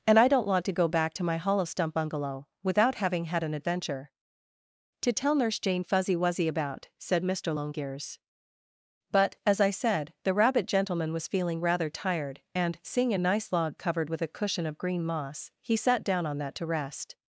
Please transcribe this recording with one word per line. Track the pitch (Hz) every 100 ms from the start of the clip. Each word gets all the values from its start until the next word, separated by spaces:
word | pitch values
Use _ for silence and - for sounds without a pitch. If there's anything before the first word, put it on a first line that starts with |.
| -
"And | 220
I | 254
don't | 262 202
want | 185
to | 180
go | 180 165
back | 165 160
to | -
my | 170 165
hollow | 185 202
stump | 175 - 160
bungalow | 160 156 151 139 135 139 _
without | 190 190 240 254
having | 190 175
had | 165 170
an | 160
adventure | 151 170 175 - 135 143 _ _ _ _ _ _ _ _ _
to | 240
tell | 226 277
Nurse | 302 233 -
Jane | 196 180
Fuzzy | 180 190 190
Wuzzy | 170 175 175 160
about," | 156 143 131 - _
said | - 175
Mister | 180 185 -
Longears. | 151 147 147 139 139 - - _ _ _ _ _ _ _ _ _
But, | 196 196 - -
as | 202
I | 202
said, | 190 240 180 147 _
the | 190
rabbit | 185 233 254 196
gentleman | 196 190 175 160
was | 160 -
feeling | 190 175 165
rather | 170 175 156
tired, | - 190 175 139 135 _
and, | 185 175 170
seeing | - - 247
a | 190
nice | 180 214 -
log | 175 160 -
covered | 185 165 151
with | 160
a | 165
cushion | - 202 - 165
of | 151
green | 180 180
moss, | 165 165 139 147 - _
he | - 226
sat | - 247
down | - 185 160
on | 147
that | 143 -
to | 160
rest. | 160 143 - - - _